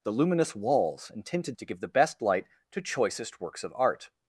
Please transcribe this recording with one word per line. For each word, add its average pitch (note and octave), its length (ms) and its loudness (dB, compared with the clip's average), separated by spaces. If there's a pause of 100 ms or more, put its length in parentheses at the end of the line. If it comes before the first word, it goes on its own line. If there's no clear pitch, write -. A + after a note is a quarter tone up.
The G#2+ 80 -2
luminous D#3+ 440 2
walls G#2 580 0
and G#2 120 -12
tinted E3 320 -4
to - 80 -12
give F#2+ 160 -8
the G2 80 -6
best C#3+ 320 2
light G2 240 2 (280)
to G3 100 -6
choicest - 580 -2
works - 240 -8
of E2+ 100 -8
art. A#2+ 360 0 (180)